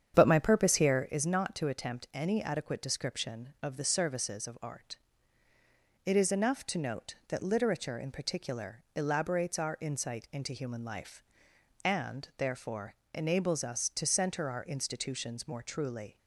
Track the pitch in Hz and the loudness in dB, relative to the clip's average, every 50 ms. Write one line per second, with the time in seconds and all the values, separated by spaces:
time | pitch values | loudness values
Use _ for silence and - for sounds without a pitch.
0 | _ _ - 170 156 156 165 156 - - 220 208 - 180 - - 165 139 131 131 | _ _ 10 10 10 12 10 6 8 6 6 8 8 4 6 6 6 6 6 4
1 | - - - 151 139 165 185 185 196 - - - 160 143 131 - - 135 120 123 | 2 0 -2 -2 0 2 2 0 0 -2 -4 -2 -2 -2 -2 -2 -4 -6 -6 -6
2 | - _ - 135 151 175 214 220 - - 147 151 - - 139 - - 131 - - | -10 _ -8 -4 -2 0 0 0 0 -2 -4 -4 -2 -4 -6 -4 -2 -4 -4 -2
3 | - 131 - - - - 113 113 120 135 147 _ - 147 131 143 - - - 190 | -2 -4 -4 -4 -6 -6 -6 -10 -12 -14 -12 _ -8 -6 -6 -2 0 0 2 2
4 | 180 156 131 120 - - 104 104 - 123 117 - - 117 - - _ _ - _ | 2 0 0 -2 -4 -4 -6 -8 -8 -10 -10 -10 -10 -12 -12 -12 _ _ -18 _
5 | _ _ _ _ _ _ _ _ _ _ _ _ _ _ _ _ _ _ _ _ | _ _ _ _ _ _ _ _ _ _ _ _ _ _ _ _ _ _ _ _
6 | _ 190 190 202 196 190 202 196 208 240 277 - - - - 180 147 123 110 - | _ 4 4 4 4 4 2 2 2 2 0 -2 -6 -4 -4 -2 -2 -2 -4 -4
7 | - - - - _ - 160 - - 185 208 240 240 233 180 - - 147 120 117 | -8 -12 -16 -16 _ -4 -4 -2 0 0 2 2 2 2 0 0 -2 -6 -6 -6
8 | 135 135 - - 139 - - 175 - - 127 120 104 95 110 120 _ _ _ 160 | -6 -8 -8 -6 -6 -4 -4 -4 -4 -4 -6 -4 -6 -8 -10 -14 _ _ _ -2
9 | 151 147 147 151 156 170 180 175 175 170 - - 160 156 156 - - 156 147 131 | 0 0 0 0 0 0 0 0 0 0 -2 -2 -2 -4 -4 -4 -4 -4 -2 -2
10 | - 135 120 113 - _ - 143 131 - 131 110 131 123 120 117 117 113 107 92 | -2 -4 -4 -6 -8 _ -8 -8 -6 -6 -6 -6 -6 -6 -4 -6 -6 -6 -8 -8
11 | - - - - _ _ _ _ - - _ _ _ _ _ _ - 185 202 170 | -10 -12 -18 -20 _ _ _ _ -20 -20 _ _ _ _ _ _ 0 0 0 0
12 | 120 113 113 135 - - _ - 139 131 127 - - 120 113 104 101 107 - _ | -2 -4 -8 -10 -12 -14 _ -4 -2 -2 -2 -4 -8 -8 -8 -6 -8 -12 -14 _
13 | _ _ - 156 156 156 170 190 180 180 165 143 - 120 120 - - - _ - | _ _ -8 -4 0 0 0 2 2 0 -2 -2 -2 -4 -4 -4 -4 -4 _ -2
14 | 160 - - 196 185 190 - - 160 135 123 123 - - 147 135 - - 131 - | 0 0 2 2 2 0 0 -2 -4 -4 -4 -6 -6 -6 -4 -4 -4 -4 -4 -6
15 | - 135 131 - - 123 117 117 - - 120 117 - - - - 151 131 120 113 | -4 -6 -4 -4 -6 -6 -8 -8 -8 -8 -8 -8 -8 -6 -4 -4 -4 -2 -4 -6
16 | 107 - - _ _ | -10 -12 -16 _ _